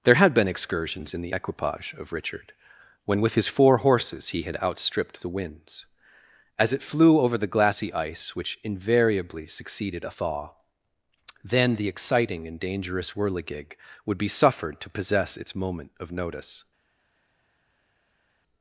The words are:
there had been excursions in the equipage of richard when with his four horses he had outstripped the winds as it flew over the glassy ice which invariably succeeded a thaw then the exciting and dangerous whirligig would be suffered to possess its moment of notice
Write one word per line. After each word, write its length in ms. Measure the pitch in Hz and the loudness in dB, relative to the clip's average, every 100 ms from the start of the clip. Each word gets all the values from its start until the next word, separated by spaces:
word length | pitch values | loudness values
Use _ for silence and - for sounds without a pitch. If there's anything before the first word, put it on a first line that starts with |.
there 120 | - | 8
had 180 | 131 190 | 8 8
been 140 | 117 98 | 6 2
excursions 640 | 87 - 87 80 - 78 | 0 -2 -2 -4 -6 -6
in 80 | 87 | -6
the 120 | 87 | -6
equipage 600 | 92 - - 76 78 - - | -6 -6 -4 -4 -4 -12 -12
of 160 | 80 | -8
richard 400 | 82 - - - _ _ - - _ | -6 -6 -10 -16 _ _ -20 -20 _
when 140 | - 101 | -2 2
with 160 | 113 | 4
his 140 | - - | 2 2
four 300 | - 135 127 | 6 6 6
horses 500 | 139 120 - - - | 4 2 0 -6 -6
he 140 | 85 | -6
had 120 | 87 76 | -6 -4
outstripped 640 | 95 - - - - - | -4 -2 -2 -2 -6 -8
the 140 | 90 | -8
winds 520 | 92 87 78 - - - _ _ _ _ _ _ - | -6 -8 -10 -10 -10 -10 _ _ _ _ _ _ -2
as 160 | 110 | 0
it 100 | 135 | 0
flew 360 | - 147 165 156 | -4 6 8 8
over 180 | 123 117 | 4 0
the 120 | 101 | 0
glassy 440 | 110 104 - 98 | 4 4 2 -4
ice 400 | 87 78 80 - | -4 -6 -6 -8
which 260 | 90 85 - | -6 -8 -8
invariably 840 | 110 98 98 120 113 98 85 82 78 | -8 -6 2 4 4 0 -4 -12 -10
succeeded 580 | - - - 101 85 | -10 -6 -4 -4 -6
a 60 | 80 | -10
thaw 420 | - 85 73 78 _ _ _ _ _ _ _ - _ | -6 -4 -4 -10 _ _ _ _ _ _ _ -20 _
then 320 | 101 123 123 110 | 0 2 2 2
the 120 | 101 | -2
exciting 580 | - - 123 117 87 80 | -2 2 2 2 -4 -8
and 140 | 82 | -8
dangerous 540 | 92 98 90 92 87 - | -6 -4 -4 -6 -6 -4
whirligig 640 | 104 90 80 73 73 - - - - | -2 -2 -6 -12 -12 -20 -20 -12 -6
would 120 | 95 | -2
be 100 | 101 | -2
suffered 540 | - 143 - 80 71 | 4 4 4 -10 -10
to 80 | 82 | -10
possess 480 | 107 92 101 90 - | -4 0 2 0 -6
its 180 | 85 95 | -8 -4
moment 360 | 95 87 71 _ | -4 -4 -10 _
of 140 | 85 | -10
notice 540 | 87 85 73 - - _ _ _ _ _ _ _ _ _ _ _ _ _ _ _ _ _ _ _ _ | -6 -6 -8 -8 -8 _ _ _ _ _ _ _ _ _ _ _ _ _ _ _ _ _ _ _ _